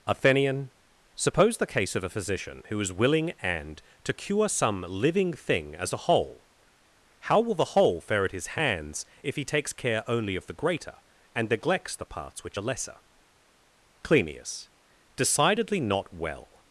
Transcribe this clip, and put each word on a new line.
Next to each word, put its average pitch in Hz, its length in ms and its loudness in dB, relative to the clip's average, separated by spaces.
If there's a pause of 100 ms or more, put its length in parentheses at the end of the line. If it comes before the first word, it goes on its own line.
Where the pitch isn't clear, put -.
ATHENIAN: 135 640 4 (420)
Suppose 196 440 4
the - 100 0
case - 280 -2
of 95 80 0
a 90 60 -4
physician 90 600 -4
who 107 100 -2
is 101 120 -2
willing 147 500 2
and 78 420 -6 (200)
to - 100 -4
cure 202 360 0
some 104 380 0
living 165 440 0
thing 80 440 -4
as 90 180 -4
a 123 100 -8
whole - 440 0 (800)
how 165 140 4
will 233 140 0
the 156 220 0
whole 117 260 4
fare 101 240 0
at 90 60 -2
his 92 160 -8 (100)
hands 82 480 -2 (180)
if 143 120 -6
he 147 80 -6
takes 151 300 -2
care 110 360 -2
only 110 280 -2
of 85 100 -8
the - 60 -12
greater 160 420 -4 (400)
and 113 140 0
neglects - 480 -2
the - 80 -10
parts - 400 -12
which - 120 -8
are 101 60 -4
lesser? - 380 -8 (1040)
CLEINIAS: 78 680 0 (460)
Decidedly 185 680 2
not 98 320 0
well. 78 580 -8